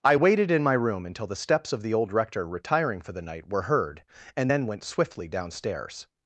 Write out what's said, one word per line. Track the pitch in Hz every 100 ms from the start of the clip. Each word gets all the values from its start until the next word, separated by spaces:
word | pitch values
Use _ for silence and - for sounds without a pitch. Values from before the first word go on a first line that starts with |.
I | 135
waited | 147 180 208 196
in | 160
my | 147
room | 127 117 98
until | 90 92 101
the |
steps | 98 - 156 -
of | 120
the | 110
old | 110 107
rector | 107 110 104 85
retiring | 87 - 156 151 92
for | -
the | 90
night | 82 82 -
were | 98
heard, | 92 147 78 73 _ - - -
and | 131
then | 143 120
went | 101
swiftly | - - 160 - 85
downstairs. | 92 87 - 113 80 55 - - _